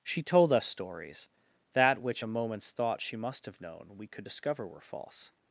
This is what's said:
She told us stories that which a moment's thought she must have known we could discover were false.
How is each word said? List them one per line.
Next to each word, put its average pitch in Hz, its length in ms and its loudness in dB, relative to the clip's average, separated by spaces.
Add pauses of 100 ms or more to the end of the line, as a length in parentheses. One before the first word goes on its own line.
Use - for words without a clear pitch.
She - 200 -2
told 175 280 8
us 120 160 6
stories 85 600 -10 (440)
that 131 280 4
which 120 220 -2
a 117 60 -4
moment's 113 440 -2
thought 117 300 0
she - 140 -8
must 117 300 -6
have - 160 -12
known 85 360 -12
we 107 100 -12
could - 180 -14
discover 131 440 -4
were 80 140 -14
false. - 500 -12 (200)